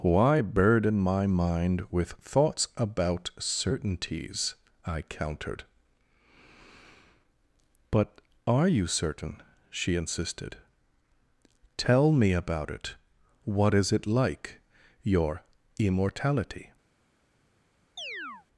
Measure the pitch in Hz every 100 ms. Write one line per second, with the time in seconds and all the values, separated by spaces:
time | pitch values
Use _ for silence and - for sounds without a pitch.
0 | 90 87 123 156 101 101 98 117 107 107
1 | 92 95 98 92 87 85 90 90 - 90
2 | 87 - - 135 156 - - - 110 107
3 | 87 87 - - - - 95 - 104 92
4 | - 80 - - - - _ _ - 80
5 | - - 78 76 - - - _ _ _
6 | _ _ _ _ - - - - - -
7 | _ _ _ _ _ _ _ _ _ 107
8 | 104 - _ _ - 123 180 139 85 -
9 | 80 - 78 - - _ _ - - 87
10 | 80 - 82 - - - _ _ _ _
11 | _ _ _ _ _ _ _ - - 127
12 | 151 151 101 90 82 80 73 73 - -
13 | _ _ _ _ - 101 104 101 98 107
14 | 104 117 120 71 - - _ _ _ _
15 | 104 92 78 85 _ _ _ - 104 92
16 | 95 - 139 143 92 90 - _ _ _
17 | _ _ _ _ _ _ _ _ _ -
18 | 1077 1077 1077 988 807